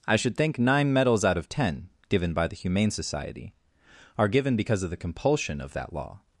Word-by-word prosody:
I 110 - +5
should 115 +3 +1
think 155 -1 0
nine 135 +3 +4
medals 125 -5 +4
out 90 -2 +4
of 85 - -6
ten 90 - -3 0.2
given 90 -4 +1
by 85 +1 +1
the - - -13
Humane 100 +3 0
Society - - -7 0.6
are 105 - +4
given 135 +3 +2
because 105 -2 0
of 95 - -4
the 90 - -8
compulsion 90 - -1
of 65 - -12
that - - -8
law. - - -10
105 Hz, 205 wpm, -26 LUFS, 90-130 Hz, 0.6 s, I